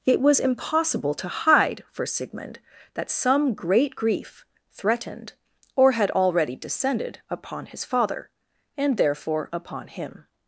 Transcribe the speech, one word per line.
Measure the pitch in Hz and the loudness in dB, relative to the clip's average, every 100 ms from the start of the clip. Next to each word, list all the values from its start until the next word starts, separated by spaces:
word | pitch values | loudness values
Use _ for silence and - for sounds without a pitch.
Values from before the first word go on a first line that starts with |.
It | - 247 | 2 4
was | 277 277 | 4 4
impossible | 262 254 - 320 320 - 143 | 0 -2 0 0 0 -2 -2
to | 147 175 | -4 -6
hide | - - 285 156 - - | -2 4 6 4 -2 -12
for | - | -6
Sigmund | 123 - 127 - - - _ - - | -6 -4 -8 -8 -12 -14 _ -20 -12
that | - - | -10 -6
some | - 254 285 294 | -2 2 2 2
great | - 165 196 285 | -2 2 2 2
grief | - 226 208 - - _ _ _ | 0 -2 -2 -6 -20 _ _ _
threatened, | - 202 240 175 - - _ _ _ _ | -4 -2 -2 -4 -10 -14 _ _ _ _
or | - 262 | 6 6
had | 226 208 | 6 2
already | - 185 170 151 | 4 2 2 0
descended | 127 147 - 262 233 110 - _ | -4 -8 -4 -2 -2 -4 -10 _
upon | 175 - 147 - | -10 -8 -10 -10
his | - | -12
father, | - 247 220 - - _ _ _ _ | -2 0 0 -2 -10 _ _ _ _
and | - 285 226 | -2 0 2
therefore | 156 143 - 156 - | 2 2 -2 -4 -2
upon | 170 - 135 - | -8 -8 -12 -10
him. | - 156 - - _ | -10 -10 -10 -20 _